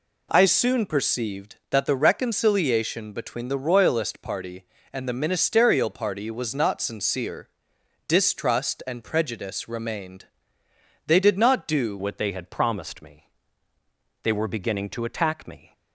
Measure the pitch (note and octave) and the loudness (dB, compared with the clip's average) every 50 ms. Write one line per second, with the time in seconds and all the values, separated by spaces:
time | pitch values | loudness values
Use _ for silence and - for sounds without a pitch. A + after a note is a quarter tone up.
0 | _ _ _ _ _ _ - F3+ G3 F#3 - - - B3 B3+ B3 G#3+ - - C#3 | _ _ _ _ _ _ 4 6 6 6 4 2 2 2 2 0 0 0 0 0
1 | - - - B2+ A#2 G#2+ G2 G2 G2 G#2+ - _ _ _ - C3+ C3+ - C#3 C3 | 0 0 -2 -2 -2 -4 -4 -8 -10 -14 -20 _ _ _ 0 0 2 2 0 4
2 | C#3+ E3 G#3 - B3+ A#3+ G#3+ - - G#3+ G#3 G3+ E3+ C3 A#2+ A2+ A2+ - - A#2 | 4 4 4 4 -2 -2 -2 2 2 2 4 4 2 4 2 2 0 -2 -6 -8
3 | A2 G#2+ G2+ A2+ - - - A#2+ A#2+ B2 C#3 C3+ C3 D#3 F3+ G3 F#3+ D#3+ B2+ A#2 | -8 -8 -8 -8 -10 -8 -8 -8 -4 -4 -4 -2 0 4 4 6 6 4 4 2
4 | G#2 - - - - - G#2 F#2+ F#2 F#2 F2+ F#2 _ _ _ _ _ _ - C3+ | -2 -4 -8 -10 -8 -6 -6 -6 -6 -8 -12 -12 _ _ _ _ _ _ -8 -6
5 | C3 B2+ A#2+ B2+ C#3+ E3 F#3 E3 - - - A3 A#3+ A#3+ F3+ C3+ A#2+ A2 - - | -4 -4 -2 -2 -2 -2 0 -2 -2 2 2 4 4 4 4 2 2 0 -2 -4
6 | A2 G#2 G2 G2 G#2 A2 A2 A#2 B2 A2+ C3 C#3 D3+ F3+ - - - - A#2 G#2 | -4 -4 -4 -4 -6 -6 -4 -4 -6 -6 -2 0 0 0 0 -2 -6 -8 -6 -6
7 | - - - C3 A#2+ F#2+ E2+ D2+ F#2 _ _ _ _ _ _ _ _ _ _ _ | -4 -4 -2 -2 -4 -4 -6 -8 -12 _ _ _ _ _ _ _ _ _ _ _
8 | _ - D#3 F#3+ G3 - - - - C3 A#2 B2 C#3 - - - - B2+ B2 A#2+ | _ 0 0 2 2 0 -2 -2 0 0 0 0 0 -4 -8 -8 -8 -8 -8 -8
9 | - - - D#3+ D#3+ B2+ A#2+ G2 G#2 G2 - - - - A#2 A2+ A2+ A2+ A2 G#2 | -8 -2 0 0 0 0 -4 -6 -6 -8 -6 -8 -8 -6 -6 -4 -4 -4 -4 -4
10 | F#2+ F#2 F#2 F#2 - _ _ _ _ _ _ _ _ _ _ _ _ _ _ _ | -8 -10 -14 -16 -18 _ _ _ _ _ _ _ _ _ _ _ _ _ _ _
11 | _ - D#3+ F#3 F3 G#3 F#3 F#3 A3 B3 C4+ G3 - - D#3 C#3+ B2 G#2+ G2+ G2 | _ 4 4 6 6 4 4 6 4 4 4 2 0 -2 0 0 0 0 -2 -2
12 | F#2+ G2+ G2+ - G#2+ G2+ F#2 F#2 F2+ _ - - D3 A#2 A2 F#2+ D#2+ - - - | -4 -4 -2 -2 -2 -2 -2 -4 -8 _ -2 0 0 0 0 -2 -6 -10 -14 -14
13 | D#2 D2+ D2 D2+ _ _ _ _ _ _ _ _ _ _ _ _ _ _ _ _ | -16 -20 -20 -20 _ _ _ _ _ _ _ _ _ _ _ _ _ _ _ _
14 | _ _ _ _ _ A#2 G#2+ G#2 A2 G#2 G#2+ G#2 F2+ A2+ G#2+ G2+ G2+ G2 - A#2+ | _ _ _ _ _ 0 0 2 0 -2 -2 -4 -2 -2 -2 -2 -4 -4 -4 -4
15 | A#2 A#2 - - E3+ D#3 D#3 - - - D#2+ C#2+ - _ _ _ _ _ | -6 -6 -2 0 0 0 0 -4 -10 -14 -14 -16 -18 _ _ _ _ _